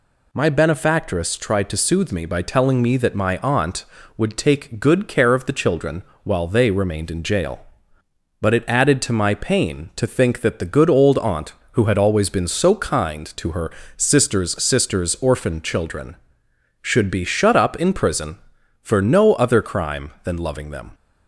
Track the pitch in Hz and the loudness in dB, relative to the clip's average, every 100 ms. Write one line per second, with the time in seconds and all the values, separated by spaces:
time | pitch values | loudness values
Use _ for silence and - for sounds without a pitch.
0 | _ _ _ 120 156 143 160 151 156 160 | _ _ _ -2 0 2 2 2 0 0
1 | - 87 82 - - 104 98 101 - 185 | -2 -6 -4 -8 -2 -2 0 -4 0 0
2 | 185 87 82 87 90 135 135 127 120 131 | 0 -4 -4 -6 -2 0 2 2 2 2
3 | 117 98 95 92 131 139 80 - - - | 0 0 -2 -2 -2 0 -2 -6 -14 -20
4 | - - 110 - 151 143 - 107 139 175 | -20 -4 -4 0 2 0 -2 -2 2 2
5 | 208 - 120 127 - 135 113 87 78 80 | 0 2 2 2 -2 -2 -2 -2 -6 -10
6 | - _ - 92 85 110 123 95 92 78 | -14 _ -4 -4 0 2 2 2 -2 -4
7 | 80 80 82 104 73 62 - _ _ _ | -6 -8 -2 -2 -2 -8 -16 _ _ _
8 | _ _ _ _ 110 117 - 120 135 139 | _ _ _ _ 0 0 0 2 2 2
9 | - 113 104 104 - 196 104 69 85 - | 0 0 0 -2 -2 -2 -2 -6 -14 -6
10 | - - 123 120 107 - 87 139 165 135 | -6 0 0 2 -4 -4 -2 2 4 6
11 | 139 135 110 78 76 - _ - 110 98 | 4 4 0 -4 -8 -18 _ 0 2 4
12 | 101 107 98 98 87 - 175 208 - 139 | 4 2 0 -2 -4 0 2 2 -2 -2
13 | 85 76 78 - 85 85 82 - - - | -2 -6 -12 -8 -6 -6 -8 -10 -20 -6
14 | - 147 - 98 87 - - 127 - 98 | 2 4 4 0 -2 -4 0 0 0 -2
15 | 87 - 131 123 98 80 - 104 82 78 | -2 0 2 2 0 -6 -4 -4 -4 -10
16 | 65 - _ _ _ _ _ _ - 127 | -14 -18 _ _ _ _ _ _ -2 0
17 | 101 95 90 - 208 233 - - 180 180 | 0 -2 -4 0 2 4 2 0 -2 0
18 | 127 - 78 80 - _ _ _ - 104 | -2 -2 -8 -12 -20 _ _ _ 0 2
19 | 101 180 220 185 120 117 - 101 78 73 | 4 6 6 4 4 2 2 -6 -4 -6
20 | 71 - - 85 82 73 73 71 55 - | -10 -10 -6 -4 -6 -8 -12 -14 -14 -20
21 | _ _ | _ _